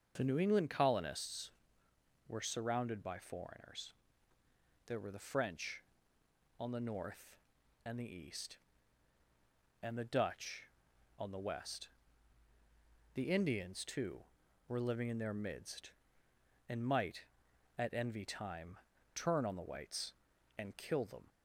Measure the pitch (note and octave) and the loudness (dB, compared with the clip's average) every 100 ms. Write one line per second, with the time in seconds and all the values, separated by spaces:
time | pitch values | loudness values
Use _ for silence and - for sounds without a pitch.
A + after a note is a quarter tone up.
0 | _ - C3 C3+ G3 G#3 D3+ - C#3 A2 | _ 0 4 4 6 6 4 6 6 6
1 | D#2 - - - - - _ _ _ _ | 2 -4 -6 -6 -10 -14 _ _ _ _
2 | _ _ - A2+ - A#2+ A#2 A#2+ A#2+ G#2+ | _ _ -8 -4 -2 0 4 4 2 0
3 | F#2 F2+ - F2 F2 - - - - - | -2 -6 -6 -8 -8 -12 -10 -8 -10 -14
4 | _ _ _ _ _ _ _ _ - A#2 | _ _ _ _ _ _ _ _ -6 -4
5 | G2+ G2+ - C#3 A2+ E2 - - _ _ | -4 -8 -2 0 0 -2 -8 -8 _ _
6 | _ _ _ _ _ - A#2+ A#2+ A#2+ G#2 | _ _ _ _ _ -8 -4 -2 0 -2
7 | F2 - - - _ _ _ _ A#2+ A#2+ | -4 -8 -18 -20 _ _ _ _ -6 -4
8 | A#2 F#2 D2+ - - - _ _ _ _ | -6 -8 -8 -8 -8 -12 _ _ _ _
9 | _ _ _ _ _ _ _ _ A#2 A#2 | _ _ _ _ _ _ _ _ -4 -2
10 | A#2 C3 F#2+ - - - - _ _ _ | 2 6 4 2 -8 -8 -12 _ _ _
11 | - - G#2 F#2+ G2 D2+ - - - - | -20 -6 -4 -2 -2 -2 -4 -10 -12 -20
12 | - - - - - - - - - - | -20 -20 -20 -20 -20 -20 -20 -20 -20 -20
13 | - - B2+ F#3+ F3+ G#2+ F#2 F#2+ - - | -8 -2 4 4 6 4 0 -6 -4 -2
14 | G#2 C2+ - _ _ _ - B2 A#2+ A#2 | -2 -4 -14 _ _ _ -4 0 2 2
15 | A#2+ A#2 A2 G#2 G2+ C2+ - - - - | 0 2 0 0 -2 -4 -8 -12 -12 -20
16 | _ _ _ _ _ _ - A#2+ A#2+ C3+ | _ _ _ _ _ _ -6 -2 4 4
17 | F#2 - - _ _ _ _ - A#2+ A#2 | 2 -4 -16 _ _ _ _ -2 0 2
18 | A#2+ A2 F#2+ - G#2 E2+ E2+ F#2+ - _ | 0 -2 -6 -4 -4 -4 -8 -14 -20 _
19 | _ - E3+ E3 A2+ F#2 E2+ C#2 D2 - | _ -2 4 4 4 0 -4 -6 -4 -6
20 | - - _ _ _ - G2+ - - D#3 | -6 -10 _ _ _ -8 -8 -8 0 0
21 | A2 - - _ | 0 -6 -14 _